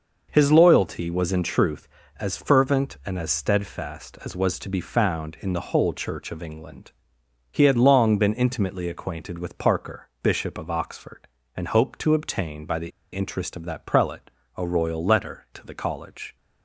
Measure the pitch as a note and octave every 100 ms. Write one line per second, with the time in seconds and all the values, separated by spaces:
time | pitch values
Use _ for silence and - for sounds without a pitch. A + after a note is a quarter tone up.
0 | _ _ _ D3+ C#3+ D3+ F3 C3+ F#2 -
1 | E2+ F2 F2 F#2 F2 - F2+ D2 _ _
2 | _ - G#2 - - C3+ C3+ C#3 C3+ -
3 | - F#2 D#2+ - - G2+ G2 - D2+ D2+
4 | - - - F2 F#2+ - G2 F#2 - A#2+
5 | G2+ E2 D#2+ - G2 F2 - D#3 F#2 D#2+
6 | - D#2+ - D#2+ E2 D#2 D#2+ B1+ - _
7 | _ _ _ _ _ - C#3+ B2 C3 C#3
8 | A2+ G#2 G#2 A2 B2 B2 F#2+ F#2 F2 E2
9 | - D#2+ - E2+ F2 - - F#2 - -
10 | - _ - F#2+ F2+ E2+ D#2+ E2+ - -
11 | - - _ _ _ - F2 A2 C3+ -
12 | D#3 D#3 - - E2+ D2+ D#2 E2 E2 _
13 | _ G2 G2 - F2+ F2 E2+ D#2 - C3+
14 | E2+ D#2 _ _ _ - F2 F2 E2 D#2+
15 | F2+ A2 E2 - _ - - - E2+ D2
16 | E2 - - _ _ _